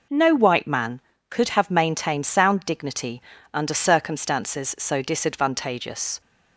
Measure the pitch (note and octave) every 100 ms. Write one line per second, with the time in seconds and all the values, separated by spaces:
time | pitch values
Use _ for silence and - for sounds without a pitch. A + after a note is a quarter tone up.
0 | _ C#4+ E4 D4 G#3 F3 - C3+ A#2 B2
1 | _ _ _ - A#3+ - G3 F3 E3 D#3+
2 | - D3 C#3+ - F#3 G3+ - E3 C#3 -
3 | B2 B2 - - _ D3 D3+ D3+ - D#3+
4 | - D3+ - C#3 - D3 C3+ - - C#3
5 | C3+ D#3+ D#3+ - C#3 B2+ C3+ B2 B2 A#2
6 | - - _ _ _